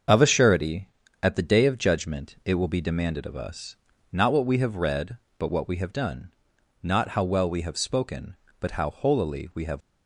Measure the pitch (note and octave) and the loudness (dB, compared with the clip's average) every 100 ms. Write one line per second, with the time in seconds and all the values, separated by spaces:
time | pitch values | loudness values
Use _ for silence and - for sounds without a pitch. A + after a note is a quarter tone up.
0 | - G#2+ C#3+ - A#2+ E2+ D#2 E2 F#2+ _ | 6 6 6 6 6 6 0 -6 -10 _
1 | _ _ F#2+ - E2 G#2 C3+ B2+ F#2+ E2 | _ _ 0 0 4 4 4 2 2 2
2 | - D2 C#2 - - F2+ F2+ F2+ E2 E2+ | -2 -8 -8 -10 -2 0 0 -2 -2 -2
3 | E2+ D2 C#2+ C#2+ A1 - - - _ _ | -2 -4 -8 -8 -10 -12 -16 -18 _ _
4 | _ F2+ A#2 D3 B2+ B2+ B2+ G2 E2 C#2+ | _ 0 2 2 2 0 0 0 0 0
5 | - A#2+ _ _ D#2 D#2+ - F2+ F#2 C#3+ | -4 -10 _ _ -2 -2 -2 -4 -4 -4
6 | A#2 C2 - _ _ _ _ _ E2+ G2 | -6 -8 -14 _ _ _ _ _ -2 0
7 | - - F#2 F#2+ F#2 F2 E2 - - C3 | 0 -2 0 0 0 -2 -4 -6 -4 -4
8 | - C#2 A#1+ - _ _ F2+ - D2+ - | -4 -10 -12 -18 _ _ -6 -2 -4 -2
9 | C#3 C#3+ D#2+ C#2 C#2+ - E2 C#2+ _ _ | 0 0 -2 -6 -10 -8 -6 -8 _ _